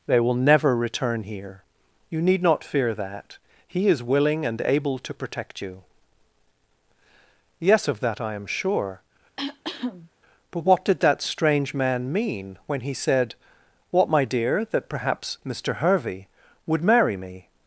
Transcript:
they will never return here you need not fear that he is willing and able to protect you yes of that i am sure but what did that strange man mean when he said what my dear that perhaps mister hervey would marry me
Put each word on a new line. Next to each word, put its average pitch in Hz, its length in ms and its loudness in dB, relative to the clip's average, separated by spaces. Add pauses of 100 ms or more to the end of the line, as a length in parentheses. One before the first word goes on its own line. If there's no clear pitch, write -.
they 127 120 4
will 120 160 2
never 139 400 4
return 117 500 -2
here 98 360 -10 (480)
you 160 120 -4
need 180 200 2
not 175 220 2
fear 123 320 0
that 101 420 -8 (300)
he 190 200 0
is 151 140 2
willing 143 460 0
and 113 140 -4
able 139 360 0
to - 160 -12
protect - 480 -10
you 95 240 -10 (1800)
yes 196 260 4
of 131 140 -2
that 117 220 -2
i 107 120 -4
am 101 120 -8
sure 107 560 -4 (1500)
but 160 140 -6
what 185 200 4
did 190 140 2
that 151 240 4
strange 147 500 0
man 131 400 -2
mean 110 540 -4
when 139 140 -4
he 131 120 -6
said 127 400 2 (580)
what 180 160 4
my 151 160 4
dear 127 420 0
that - 220 -2
perhaps - 560 -4
mister 120 380 -4
hervey 117 460 0 (400)
would 156 160 0
marry 180 340 2
me 92 300 -12 (200)